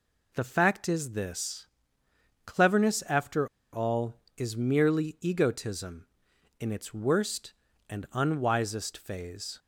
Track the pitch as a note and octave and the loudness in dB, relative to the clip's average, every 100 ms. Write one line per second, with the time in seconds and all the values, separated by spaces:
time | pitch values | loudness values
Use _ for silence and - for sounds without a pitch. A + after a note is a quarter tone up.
0 | _ _ _ - B2+ - F3+ G3 - E3 | _ _ _ -6 -2 4 4 2 -2 -2
1 | C#3 G#2+ F#2 F2 - - - _ _ _ | -2 -4 -4 -6 -8 -10 -18 _ _ _
2 | _ _ _ _ - - F#3 G#3 G#3+ G#3+ | _ _ _ _ -8 4 6 6 4 2
3 | - C#3+ - D#3 C#3 _ _ A2+ A2+ A#2 | 0 0 2 -2 -2 _ _ -4 0 0
4 | A#2 - _ - A#2+ A2+ B2 C#3+ D3+ D#3 | -2 -8 _ -8 -6 -2 2 4 4 4
5 | D#3 - F3 F3+ C#3 - A#2 F#2+ F#2 E2 | -2 -4 -4 2 2 2 -6 -8 -10 -14
6 | - _ _ _ _ _ A2+ G#2 - G#2+ | -18 _ _ _ _ _ -6 -6 -8 -4
7 | A2+ F3 G#3 - - _ _ _ _ G#2 | 0 2 0 -8 -12 _ _ _ _ -10
8 | F#2+ B2 C#3+ D#3 A#2+ A#2 G#2+ G#2+ - - | -6 -2 0 0 2 2 0 -4 -8 -12
9 | - F#2 F2 F#2+ - - | -12 -10 -10 -12 -12 -12